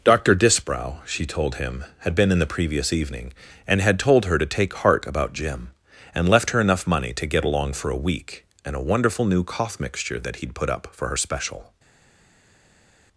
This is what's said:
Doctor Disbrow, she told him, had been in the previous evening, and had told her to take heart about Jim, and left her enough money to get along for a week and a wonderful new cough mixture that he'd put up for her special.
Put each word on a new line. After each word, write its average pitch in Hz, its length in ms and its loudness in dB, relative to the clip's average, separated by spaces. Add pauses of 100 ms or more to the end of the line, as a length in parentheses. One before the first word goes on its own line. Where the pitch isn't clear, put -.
Doctor 113 300 6
Disbrow, 71 600 2 (100)
she - 220 -6
told 71 280 -2
him, 65 300 -8 (140)
had 85 160 -2
been 98 160 6
in 90 80 4
the 80 80 2
previous 76 440 -2
evening, 65 420 -6 (340)
and 190 140 2
had 101 180 2
told 127 260 6
her 82 140 0
to 78 80 0
take 95 260 -2
heart - 320 2
about 71 260 -4
Jim, 69 380 -8 (460)
and 85 120 2
left 110 220 4
her 120 120 2
enough 95 260 2
money 69 260 -2
to 80 140 -6
get 76 180 0
along 71 280 -2
for 71 180 -6
a 65 60 -4
week 73 460 -4 (220)
and 69 100 -8
a 64 60 -6
wonderful 113 440 0
new 90 180 2
cough - 360 -6
mixture 64 400 -8
that 60 180 -10
he'd - 180 -10
put 67 160 -4
up - 200 -8
for - 180 -8
her 69 80 -4
special. - 580 -6 (1400)